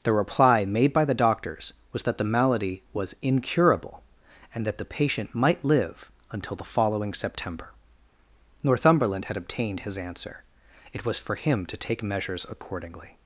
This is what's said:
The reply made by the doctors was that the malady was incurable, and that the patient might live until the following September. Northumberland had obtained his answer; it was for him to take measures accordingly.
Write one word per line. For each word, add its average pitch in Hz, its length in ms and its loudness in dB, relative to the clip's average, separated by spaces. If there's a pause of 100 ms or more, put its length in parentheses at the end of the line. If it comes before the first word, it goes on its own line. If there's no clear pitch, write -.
The 113 100 4
reply 107 520 4
made 113 280 2
by 156 120 4
the 139 80 0
doctors 113 600 0 (200)
was - 100 -4
that - 140 -2
the 113 60 -2
malady 107 680 0
was 98 300 -4
incurable, 135 800 2 (540)
and 113 100 -2
that 104 140 -4
the - 140 -10
patient 135 420 -2
might 127 280 2
live 120 460 0 (220)
until 101 240 -6
the - 80 -14
following 107 500 0
September. - 600 -6 (920)
Northumberland 127 600 4
had 101 120 -6
obtained 98 440 -6
his 95 180 -6
answer; 87 440 -10 (480)
it 113 140 -10
was 113 140 -2
for - 160 -4
him 107 320 0
to - 100 -8
take - 240 -4
measures 98 480 -4
accordingly. 85 760 -12